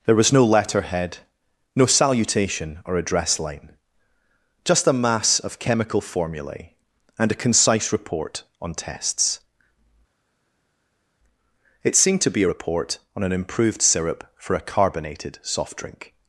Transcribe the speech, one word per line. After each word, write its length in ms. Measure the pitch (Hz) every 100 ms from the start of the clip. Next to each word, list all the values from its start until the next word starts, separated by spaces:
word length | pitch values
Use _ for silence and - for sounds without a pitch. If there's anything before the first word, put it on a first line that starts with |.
There 100 | -
was 180 | 110 110
no 140 | 135 117
letterhead, 720 | 107 104 104 90 90 90 - _ _ _ _ _ -
no 100 | 123
salutation 920 | - 143 123 107 110 98 - 80 80 90
or 100 | 90
address 420 | 85 90 85 -
line. 340 | 76 73 - _ _ _ _ _ _ _ _ _
Just 240 | - 170 -
a 60 |
mass 460 | 127 120 110 - -
of 200 | 101 -
chemical 400 | 135 117 110 107
formulae, 760 | - 90 82 78 71 - 82 _ _ _ _ -
and 140 | 110
a 40 | 107
concise 560 | 123 113 - 110 -
report 520 | 107 - 80 - - _ _
on 120 | 85
tests. 680 | 82 - 71 - - - - _ _ _ _ _ _ _ _ _ _ _ _ _ _ _ _ _ _ _ _ _ _ _ _
It 100 | 117
seemed 260 | - 190 190
to 80 | 117
be 120 | 104
a 60 |
report 560 | 92 78 - 85 - - _ -
on 80 |
an 80 | 95
improved 500 | 92 92 - 113 -
syrup 420 | - 87 82 - - _
for 180 | -
a 60 | 90
carbonated 800 | - - 95 82 76 76 - -
soft 360 | - - - -
drink. 360 | - - - _